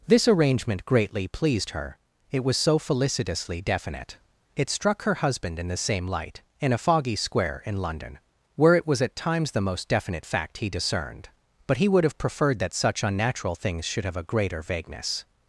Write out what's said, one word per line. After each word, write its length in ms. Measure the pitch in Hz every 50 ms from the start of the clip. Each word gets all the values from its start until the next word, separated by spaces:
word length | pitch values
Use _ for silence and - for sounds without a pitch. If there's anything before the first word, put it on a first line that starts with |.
| -
This 200 | - 214 240 -
arrangement 580 | 247 214 165 151 139 131 117 - - 101 90 -
greatly 420 | - 131 117 104 - - 107 95
pleased 440 | 90 - - 160 156 127 98 - -
her; 280 | - 78 71 69 - _ _ _ _ _ _ _
it 120 | - 135 120
was 140 | 131 123
so 220 | - - 165 156 156
felicitously 800 | - - 151 123 135 135 - - 120 - 85 - - - 90 85
definite. 560 | 95 - 98 87 - - 73 65 - - - _ _ _ _ _ _ _ _
It 140 | - 143 -
struck 340 | - - - 202 202 - -
her 120 | 214 180
husband 440 | - - 143 131 - - 90 82 82
in 80 | 85
the 100 | 87 90
same 300 | - - - 110 92 90
light, 340 | 92 95 82 80 - - - _ _ _ _
in 140 | 151 135 123
a 60 |
foggy 380 | 113 - 175 165 160 135 127 107
square 460 | - - - - 123 95 78 69 - -
in 120 | 110 101
London, 400 | 98 92 82 80 - - - 73 - _ _ _ _ _ _ _
where 200 | - 147 165 175
it 120 | 170 -
was 140 | 156 143 113
at 140 | 135 113 _
times 360 | - - 170 165 165 160 -
the 100 | - 113
most 260 | 98 98 90 85 -
definite 380 | _ 123 107 - - 90 78 -
fact 320 | - - 95 82 - _
he 120 | - 117 98
discerned; 600 | 95 87 - - - 90 73 62 57 - - - _ _ _ _ _ _ _
but 100 | - 135
he 120 | 120 190 208
would 160 | 190 185 160
have 120 | 151 -
preferred 420 | _ - 123 - - 156 143 131 92
that 140 | 95 87 -
such 300 | - - 117 101 - -
unnatural 520 | 104 98 98 110 123 131 - - 95 85
things 280 | - - 107 85 82 78
should 220 | - - - -
have 100 | 95 85
a 80 | 92 80
greater 380 | - - 110 101 90 85 80
vagueness. 640 | 80 - 92 85 80 - 73 - - - - - - _ _ _ _